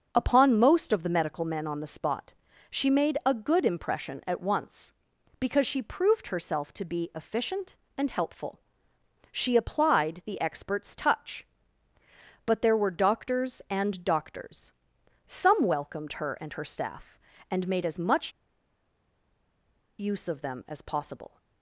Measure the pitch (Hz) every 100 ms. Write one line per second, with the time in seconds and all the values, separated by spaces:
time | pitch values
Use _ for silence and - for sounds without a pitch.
0 | _ 240 - 247 269 220 240 330 - 196
1 | 170 175 156 - 165 160 156 147 151 -
2 | 151 135 - _ _ _ _ - 269 277
3 | 294 262 269 233 214 349 254 175 - 113
4 | - 139 - 180 185 196 - - - _
5 | _ _ _ _ 262 285 254 269 220 -
6 | 381 440 - 175 - 151 147 - 175 175
7 | 165 165 - 226 - 392 370 - _ -
8 | 277 - 170 - - - _ _ _ _
9 | _ _ _ - - 240 226 - 311 202
10 | 151 165 - 196 156 - - 202 - -
11 | 302 - - - - _ _ _ _ _
12 | _ - - _ - 220 226 220 202 170
13 | 196 233 - 254 254 - - 196 202 185
14 | 175 160 - - - - - _ _ _
15 | _ _ - - 359 440 208 147 147 156
16 | 151 - 147 - 151 - 151 - 120 71
17 | - - _ - - 190 180 185 175 165
18 | 175 285 - _ _ _ _ _ _ _
19 | _ _ _ _ _ _ _ _ _ -
20 | 202 202 - 143 143 127 - 151 - 151
21 | - 135 - _ _ _